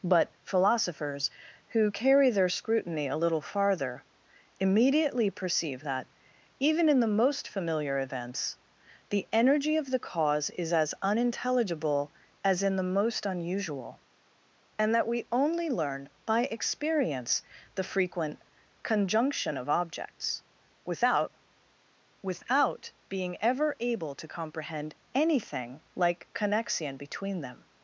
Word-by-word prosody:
But 175 -2 +4
philosophers, 175 -8 +1 0.4
who 215 -2 +3
carry 265 +4 +5
their 190 -4 +3
scrutiny 175 -7 -1
a 135 - -2
little 165 -1 +1
farther, 185 -8 -1 0.6
immediately 240 +4 +4
perceive 170 -9 -2
that, 135 -3 -4 0.5
even 310 +3 +4
in 285 -3 +6
the 225 -3 +3
most 265 +6 +2
familiar 155 -7 -1
events, 130 -2 -4 0.5
the 200 -1 -1
energy 280 +7 +4
of 280 -4 -2
the 255 - +2
cause 150 -7 0
is 170 -1 -4
as 155 -2 +2
unintelligible 195 - +1 0.3
as 195 -1 +3
in 195 -1 +2
the 185 -1 0
most 205 +3 +1
unusual, 175 - -4 0.8
and 215 +1 +3
that 230 - +3
we 235 0 -2
only 315 +7 +2
learn 140 - -2 0.2
by 230 +2 +3
experience 260 - 0 0.3
the 190 - -1
frequent 180 -5 -2 0.4
Conjunction 220 - +1
of 125 +1 -6
objects, 170 +2 -2 0.4
without - - +2 0.9
without 240 +9 0 0.2
being 185 -2 -4
ever 270 +7 +2
able 225 -12 -2
to 160 - -10
comprehend 155 -1 -7 0.2
anything 205 - 0
like 175 -1 0
Connexion 205 -9 -1
between 180 +6 -6
them. 125 -2 -11
190 Hz, 120 wpm, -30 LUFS, 155-235 Hz, 0.9 s, in